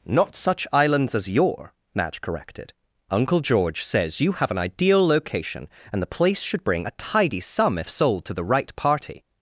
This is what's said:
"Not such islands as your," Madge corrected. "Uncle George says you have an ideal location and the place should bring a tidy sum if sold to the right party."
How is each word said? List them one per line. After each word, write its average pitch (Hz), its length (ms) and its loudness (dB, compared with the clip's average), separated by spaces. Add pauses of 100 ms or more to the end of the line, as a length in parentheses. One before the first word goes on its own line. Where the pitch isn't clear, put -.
"Not 151 300 2
such - 380 -2
islands 143 420 4
as 98 140 0
your," 104 440 0 (200)
Madge 85 280 -4
corrected. - 520 -10 (360)
"Uncle 127 320 2
George 92 420 2
says 87 380 0
you 180 120 2
have 147 180 -2
an 98 60 -2
ideal 185 480 2
location 95 640 -2 (240)
and 101 100 -2
the 90 60 -2
place 190 340 0
should - 220 -4
bring 87 240 -2
a - 80 -8
tidy 160 480 -2
sum 147 380 0
if 82 100 -6
sold 117 380 0
to - 80 -6
the 85 100 -4
right 123 320 -2
party." - 480 -2 (180)